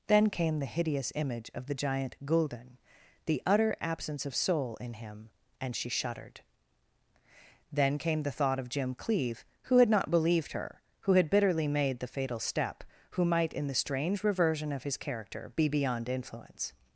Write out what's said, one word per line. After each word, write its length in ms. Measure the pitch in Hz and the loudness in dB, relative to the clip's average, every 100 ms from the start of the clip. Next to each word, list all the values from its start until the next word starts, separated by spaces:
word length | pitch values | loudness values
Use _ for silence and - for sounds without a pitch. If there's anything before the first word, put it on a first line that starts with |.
| - | 4
Then 220 | 208 214 | 4 4
came 300 | - 165 156 | 2 0 0
the 60 | |
hideous 460 | 135 170 160 143 127 | -2 -2 0 0 -2
image 360 | - 143 120 113 | -2 -2 -4 -8
of 140 | 135 127 | -12 -6
the 80 | |
giant 400 | 139 139 135 131 - | -4 -2 -2 -4 -8
Gulden, 520 | 139 165 151 117 123 123 _ - _ _ | 0 0 0 -6 -14 -20 _ -20 _ _
the 160 | - 156 | -2 -2
utter 300 | - 208 220 - | 2 2 2 -2
absence 460 | 165 165 - 147 | -4 -4 -6 -6
of 100 | 143 | -4
soul 420 | - - 165 127 - | -2 0 0 -2 -6
in 140 | 120 | -10
him, 340 | 110 110 107 110 _ _ _ | -8 -10 -12 -16 _ _ _
and 160 | 131 | -6
she 140 | 120 123 | -4 -4
shuddered. 520 | - 123 113 110 - _ _ _ _ _ _ _ _ _ - - _ _ | -4 -4 -6 -12 -20 _ _ _ _ _ _ _ _ _ -20 -20 _ _
Then 260 | 143 139 143 | 2 2 2
came 260 | 165 156 | 0 0
the 80 | 143 | -2
thought 280 | - 139 131 | 0 0 0
of 100 | 123 | -2
Jim 260 | 143 127 | -2 -2
Cleve, 500 | 127 - 208 123 113 - _ | -4 0 0 0 -4 -12 _
who 140 | - 254 | 4 6
had 120 | 226 | 8
not 220 | 214 - | 4 4
believed 400 | 170 160 170 - | 2 4 2 0
her, 300 | 117 76 - _ _ | -6 -8 -12 _ _
who 120 | - | 4
had 160 | 185 156 | 4 6
bitterly 380 | 202 196 160 151 | 4 4 2 0
made 320 | 147 139 127 | 2 0 -2
the 80 | 123 | -6
fatal 320 | - 131 117 | -4 -4 -4
step, 440 | - - 120 - - - _ | -2 -2 -2 -4 -18 -20 _
who 140 | - | 0
might 280 | 175 170 165 | 2 2 0
in 140 | - 143 | -2 -2
the 80 | |
strange 480 | 131 - 135 156 196 | -2 -2 -2 -2 0
reversion 480 | 208 185 165 156 151 | 0 2 2 2 -4
of 120 | 139 | -4
his 140 | 143 - | -4 -6
character 540 | - 120 104 - - | -6 -8 -8 -10 -6
be 120 | - 151 | 0 2
beyond 420 | 147 135 117 117 | 2 0 -2 -2
influence. 640 | 127 123 117 - - - - _ | -4 -6 -14 -16 -8 -8 -10 _